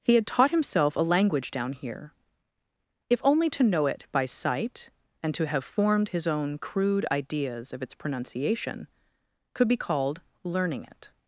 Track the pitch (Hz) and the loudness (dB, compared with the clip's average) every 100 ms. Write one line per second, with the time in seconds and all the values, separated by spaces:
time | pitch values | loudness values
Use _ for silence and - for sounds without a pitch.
0 | - 233 214 - 277 339 294 180 147 - | 6 4 4 2 4 4 0 2 2 2
1 | 165 175 202 151 131 131 123 139 123 110 | 2 2 2 0 -4 -6 -6 -6 -8 -10
2 | 151 _ _ _ _ _ _ _ _ _ | -12 _ _ _ _ _ _ _ _ _
3 | _ 240 269 302 330 - 233 170 143 - | _ 2 4 4 2 2 2 4 0 -2
4 | - 143 131 - 151 127 226 - - _ | -2 -2 -2 -2 -2 0 -4 -8 -18 _
5 | _ _ 156 151 151 147 - - 208 208 | _ _ -4 -2 -2 -2 -2 0 2 2
6 | 208 175 165 151 147 147 - 190 196 202 | 2 -2 0 0 -2 -4 -4 -2 0 0
7 | - 143 139 151 139 120 120 131 135 - | 0 -2 -2 -4 -2 -6 -8 -8 -8 -6
8 | 151 131 123 131 147 226 131 107 - _ | -6 -4 -6 -4 -2 -2 -4 -8 -14 _
9 | _ _ _ _ _ - 226 240 - 147 | _ _ _ _ _ 0 2 2 0 -2
10 | 135 156 _ _ 180 180 180 127 95 - | -2 -4 _ _ -6 -2 -2 -4 -10 -20
11 | - _ | -20 _